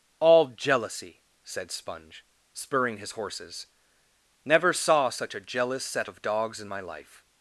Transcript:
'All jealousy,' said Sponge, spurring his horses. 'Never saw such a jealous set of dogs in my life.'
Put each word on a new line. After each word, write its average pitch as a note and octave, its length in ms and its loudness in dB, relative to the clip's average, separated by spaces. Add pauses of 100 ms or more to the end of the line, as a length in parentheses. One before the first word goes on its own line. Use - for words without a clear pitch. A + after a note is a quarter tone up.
(180)
'All D#3+ 280 8
jealousy,' A2+ 760 -2 (200)
said F#2 280 -10
Sponge, E2 540 -14 (280)
spurring B2 440 -4
his G2+ 140 -12
horses. F2 560 -12 (760)
'Never E3 300 4
saw D3 360 4
such - 260 -8
a G#2 60 -10
jealous B2 440 -4
set A2+ 240 -6
of F#2+ 140 -16
dogs A2 400 -4
in G2+ 80 -12
my G2 140 -8
life.' D#2+ 440 -16 (160)